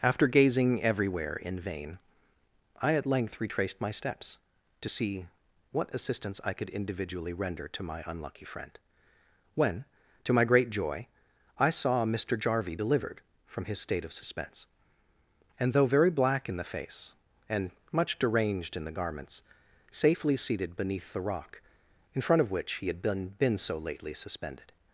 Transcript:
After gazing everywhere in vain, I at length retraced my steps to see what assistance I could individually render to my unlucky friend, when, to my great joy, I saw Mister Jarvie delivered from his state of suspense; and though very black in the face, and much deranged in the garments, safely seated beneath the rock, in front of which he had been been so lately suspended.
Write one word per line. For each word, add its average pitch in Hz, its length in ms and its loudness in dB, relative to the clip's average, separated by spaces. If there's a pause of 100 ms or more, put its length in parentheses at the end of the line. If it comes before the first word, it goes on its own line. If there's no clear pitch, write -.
After 127 220 4
gazing 127 560 6
everywhere 95 540 0
in 90 240 -6
vain, 80 400 -8 (800)
I 151 140 2
at 143 100 0
length 131 340 0
retraced 104 400 -2
my 104 120 -2
steps - 480 -8 (420)
to - 80 -4
see 98 400 -2 (460)
what - 200 -4
assistance - 520 -4
I 98 80 -2
could - 160 -6
individually 92 640 -4
render 85 340 -4
to - 160 -10
my 82 220 -6
unlucky 78 400 -10
friend, - 320 -12 (760)
when, 123 300 0 (380)
to 127 100 2
my 117 100 8
great 123 260 6
joy, 92 380 -4 (500)
I 147 140 4
saw 123 340 2
Mister 110 320 0
Jarvie 110 400 -2
delivered 110 460 -2 (260)
from - 180 -6
his 101 140 -2
state 90 240 -2
of 80 80 -10
suspense; - 560 -10 (920)
and 123 120 2
though 139 120 6
very 143 260 6
black 135 380 0
in 92 80 -4
the 85 80 -4
face, - 480 -10 (340)
and 101 240 -2 (220)
much 160 260 0
deranged 107 560 2
in 82 80 -4
the 80 80 -6
garments, 80 520 -6 (480)
safely 156 440 2
seated 92 400 -2
beneath 95 380 -4
the 98 80 -4
rock, 92 400 -6 (520)
in 135 80 -2
front 165 200 4
of 107 100 2
which - 280 -4
he 98 80 -4
had 87 140 -4
been 98 280 -2 (100)
been 123 180 4
so 85 200 -2
lately 78 360 -8
suspended. - 600 -10 (200)